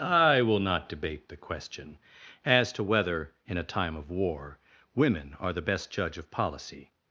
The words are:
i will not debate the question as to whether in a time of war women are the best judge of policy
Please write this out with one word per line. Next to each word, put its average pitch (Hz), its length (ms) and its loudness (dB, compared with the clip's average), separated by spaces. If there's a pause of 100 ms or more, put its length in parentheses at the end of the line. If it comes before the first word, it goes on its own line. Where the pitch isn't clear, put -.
i 160 400 6
will 110 180 4
not 98 300 0
debate 78 400 -6
the 80 80 -14
question 76 600 -10 (440)
as 123 300 2
to 110 100 -4
whether 90 500 0 (120)
in 92 120 -4
a 85 60 -2
time 82 320 -4
of 73 140 -10
war 78 480 -4 (380)
women 87 440 0
are 90 140 -4
the 87 80 -4
best 92 300 -2
judge 85 260 -4
of 80 140 -14
policy 76 600 -6 (180)